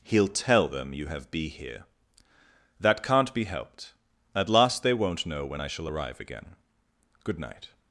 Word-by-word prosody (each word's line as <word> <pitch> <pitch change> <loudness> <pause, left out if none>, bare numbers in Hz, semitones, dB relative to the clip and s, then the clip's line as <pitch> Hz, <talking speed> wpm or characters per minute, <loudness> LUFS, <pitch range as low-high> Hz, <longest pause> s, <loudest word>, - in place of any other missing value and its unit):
"He'll 105 -3 +4
tell 100 - +4
them 70 0 -8
you 75 +1 -8
have 70 -4 -9
be 80 -1 -4
here." - - -13 0.9
"That 110 0 +4
can't 130 0 +3
be 115 - -1
helped; 100 -4 -10 0.4
at 100 +2 0
last 120 +3 +6
they 125 - +4
won't 95 -8 -1
know 75 -4 -6
when 75 +2 -8
I 75 - -5
shall 80 +3 -7
arrive 75 -5 -7
again. - - -14 0.7
Good - - -5
night." - - -12
85 Hz, 175 wpm, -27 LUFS, 75-110 Hz, 0.9 s, last